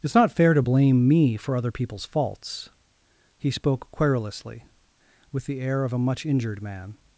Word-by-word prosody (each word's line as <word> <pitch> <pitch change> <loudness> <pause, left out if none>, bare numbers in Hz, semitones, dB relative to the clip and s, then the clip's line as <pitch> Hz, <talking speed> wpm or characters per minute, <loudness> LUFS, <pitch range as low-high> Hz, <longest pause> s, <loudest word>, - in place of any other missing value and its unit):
It's 150 +3 -5
not 235 -2 +7
fair 165 -1 +5
to 145 - +4
blame 130 -1 +4
me 145 -5 +5
for 130 +4 -4
other 120 -1 -3
people's 110 -5 -7
faults." - - -5 0.7
He 140 - -2
spoke 135 0 -3
querulously, 115 -5 -3 0.7
with 135 -2 -5
the 140 -1 -6
air 135 +1 -2
of 125 -2 -4
a 125 - -2
much 130 +3 -2
injured 115 -8 -2
man. 100 0 -12
130 Hz, 175 wpm, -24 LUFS, 115-140 Hz, 0.7 s, not